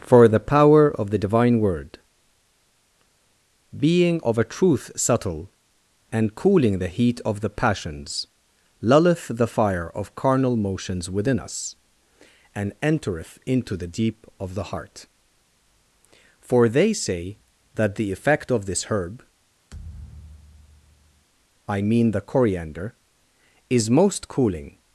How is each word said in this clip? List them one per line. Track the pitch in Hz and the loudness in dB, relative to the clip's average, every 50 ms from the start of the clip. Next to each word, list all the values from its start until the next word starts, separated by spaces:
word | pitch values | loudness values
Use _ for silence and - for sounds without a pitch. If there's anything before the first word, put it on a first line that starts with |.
For | - - 123 123 117 | 4 6 8 8 8
the | 110 110 104 | 8 6 2
power | - - 143 147 147 151 151 151 151 147 | 0 0 2 4 6 8 8 6 6 4
of | - - 107 101 | 2 -4 -4 -4
the | 107 98 | -2 -2
Divine | 98 95 110 113 120 123 120 113 | -2 0 0 2 2 2 2 2
Word | 107 98 87 73 69 - - - _ _ _ _ _ _ _ _ _ _ _ _ _ _ _ _ _ _ _ _ _ _ _ _ _ _ _ _ _ _ _ _ _ _ - 104 | 2 0 -2 -4 -8 -14 -20 -20 _ _ _ _ _ _ _ _ _ _ _ _ _ _ _ _ _ _ _ _ _ _ _ _ _ _ _ _ _ _ _ _ _ _ -6 -2
being | 120 156 175 175 175 175 170 165 - | 0 2 4 4 4 2 0 0 0
of | 117 110 | 0 0
a | 113 113 | 0 -2
truth | - - - 190 185 135 107 - - - | -2 0 2 2 4 4 2 -2 -10 -6
subtle, | - - - 123 110 - 98 82 78 87 - _ _ _ _ _ _ _ _ _ _ _ _ | -4 0 0 0 0 0 -6 -8 -8 -12 -14 _ _ _ _ _ _ _ _ _ _ _ _
and | - 113 110 107 _ | -2 -2 -2 -2 _
cooling | - - 190 202 175 127 107 98 | 0 2 4 4 4 4 2 0
the | 87 92 | -2 -4
heat | 87 85 - 120 120 120 - - | -6 -2 0 0 0 0 -2 -6
of | - 104 101 | -6 -4 -4
the | 107 101 | -6 -8
passions, | - - - 117 98 - - 87 73 71 71 69 - - - _ _ _ _ _ _ _ _ _ _ _ | -4 -2 -2 -2 -2 -2 -8 -12 -12 -12 -14 -10 -10 -12 -12 _ _ _ _ _ _ _ _ _ _ _
lulleth | - 107 131 156 170 175 170 170 - - | 0 4 4 6 6 4 2 0 -4 -10
the | 120 117 117 | -2 -2 -2
fire | 110 - - 110 101 95 87 85 82 - | 0 0 0 0 0 0 -4 -6 -8 -8
of | 107 101 - _ | -10 -10 -10 _
carnal | - - 135 131 131 131 127 123 | -2 0 0 2 2 2 0 0
motions | 110 101 98 95 90 - - 92 90 90 | 0 -2 -2 -4 -6 -6 -6 -6 -6 -6
within | 92 92 101 104 135 127 101 | -4 -4 -2 0 0 -2 -2
us, | - - - - - - - _ _ _ _ _ _ _ _ _ - _ _ _ _ _ _ | -4 -8 -12 -12 -12 -12 -14 _ _ _ _ _ _ _ _ _ -20 _ _ _ _ _ _
and | 104 101 101 - _ | -6 -6 -6 -6 _
entereth | - 151 160 151 - 110 90 80 80 - - _ _ | -2 -2 -2 -2 -2 -6 -8 -8 -10 -16 -20 _ _
into | - 131 127 110 - 107 | -2 -2 -2 -2 -4 -8
the | 85 87 | -8 -8
deep | 85 85 - 110 113 107 _ - - _ _ | -10 -4 -2 -2 -2 -4 _ -20 -20 _ _
of | 98 92 92 | -12 -8 -8
the | 101 90 | -8 -8
heart. | - - 82 67 - _ - - _ _ _ _ _ _ _ _ _ _ _ _ _ _ _ _ _ _ _ _ _ _ _ _ _ _ _ | -8 -10 -10 -12 -14 _ -20 -20 _ _ _ _ _ _ _ _ _ _ _ _ _ _ _ _ _ _ _ _ _ _ _ _ _ _ _
For | _ - 127 123 120 | _ 0 4 4 4
they | 113 110 143 190 226 208 | 4 4 2 2 2 0
say | - - - 92 85 85 95 107 _ _ _ _ _ _ _ _ | -4 -4 -4 -6 -6 -6 -10 -14 _ _ _ _ _ _ _ _
that | - 107 104 101 | -2 -2 -2 0
the | - 113 98 | -4 -4 -4
effect | 95 - - 139 151 147 - - | -4 -2 0 0 0 0 0 -4
of | 127 110 98 | -4 -2 -2
this | 95 87 - - | -4 -6 -6 -4
herb, | - 113 101 87 85 110 131 _ _ _ _ _ _ _ _ _ _ - - - - - - - - - - - - - - - - - - - _ _ _ _ _ _ _ _ _ _ _ _ _ _ _ _ _ _ _ _ | -4 -4 -4 -4 -6 -10 -16 _ _ _ _ _ _ _ _ _ _ -20 -16 -16 -16 -16 -16 -18 -18 -20 -20 -20 -20 -20 -20 -20 -20 -20 -20 -20 _ _ _ _ _ _ _ _ _ _ _ _ _ _ _ _ _ _ _ _
I | - 104 98 | -4 -4 -2
mean | 101 104 113 117 117 113 | 0 2 2 2 2 2
the | 95 98 | 0 -2
coriander, | - - - 139 127 110 92 87 82 78 71 82 90 117 _ _ _ _ _ _ _ _ _ _ _ _ _ _ _ _ | -6 -2 0 0 2 2 0 -4 -8 -10 -10 -12 -12 -12 _ _ _ _ _ _ _ _ _ _ _ _ _ _ _ _
is | 127 120 107 110 | -2 0 2 2
most | 120 151 190 202 - - - _ | 2 4 4 2 0 -4 -12 _
cooling. | - - 127 107 90 78 71 65 _ _ _ _ | -4 -2 -2 -2 -2 -6 -12 -16 _ _ _ _